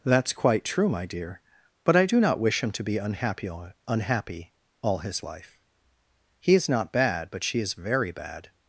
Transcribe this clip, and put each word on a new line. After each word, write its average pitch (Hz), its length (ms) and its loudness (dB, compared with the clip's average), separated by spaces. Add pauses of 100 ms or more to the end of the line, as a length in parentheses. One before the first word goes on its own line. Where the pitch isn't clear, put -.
"That's 127 300 2
quite 113 300 2
true, 196 260 0
my 92 160 -2
dear." 87 360 -8 (420)
"But 165 120 6
I 185 100 6
do 233 140 2
not 185 200 2
wish 110 240 2
him 113 80 -2
to - 120 -6
be 104 140 -2
unhappy 104 520 -4 (380)
unhappy 101 680 -2 (280)
all 98 180 0
his 98 220 -6
life. 80 400 -14 (760)
He 180 160 6
is 185 120 2
not 117 240 -2
bad, 95 380 0
but - 140 -8
she - 160 -2
is 101 140 -2
very 101 380 -2
bad. 80 380 -12 (180)